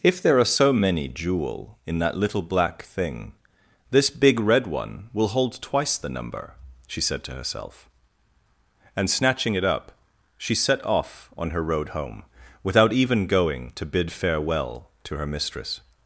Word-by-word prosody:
'If 180 0 +4
there 130 - +6
are 120 - +6
so 140 +2 +5
many 90 - +2
jewel 85 +6 -5
in 85 +1 -3
that 85 +1 0
little 105 +1 0
black 85 -1 -1
thing, - - -6 0.6
this 140 +1 +6
big 140 -4 +5
red 115 +3 +4
one 95 +4 -7
will 110 +1 +1
hold 125 +3 -1
twice 140 0 0
the - - -8
number,' - - -9 0.3
she - - -7
said - - 0
to - - -9
herself; 65 -1 -8 1.1
and 95 -1 0
snatching 130 -2 +2
it 95 +1 0
up 95 - -2 0.4
she - - -2
set - - +3
off - - -2
on 85 - -4
her 80 0 -3
road 80 -2 -2
home - - -8 0.4
without 110 +3 +6
even 125 -6 +3
going 80 -10 0
to - - -8
bid 85 +2 -2
farewell 80 -1 -3
to 75 - -8
her 75 - -5
mistress. 75 0 -5
95 Hz, 165 wpm, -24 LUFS, 80-120 Hz, 1.1 s, there